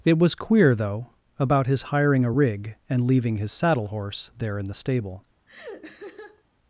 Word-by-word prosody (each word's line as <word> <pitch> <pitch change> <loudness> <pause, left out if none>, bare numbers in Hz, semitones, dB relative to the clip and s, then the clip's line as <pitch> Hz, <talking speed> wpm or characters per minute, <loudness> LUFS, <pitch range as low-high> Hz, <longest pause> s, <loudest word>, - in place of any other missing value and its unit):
It 165 0 +4
was 170 -1 +4
queer, 210 - +4
though, 110 +1 -5 0.3
about 135 -1 +2
his 135 -2 0
hiring 145 -3 +2
a 120 - -1
rig 110 -5 -1
and 125 -2 0
leaving 125 -3 +1
his 105 0 -5
saddle 155 -10 +1
horse 100 -1 -8
there 110 -5 -6
in 100 -1 -7
the 100 - -10
stable. 100 -7 -5
120 Hz, 160 wpm, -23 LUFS, 105-140 Hz, 0.3 s, It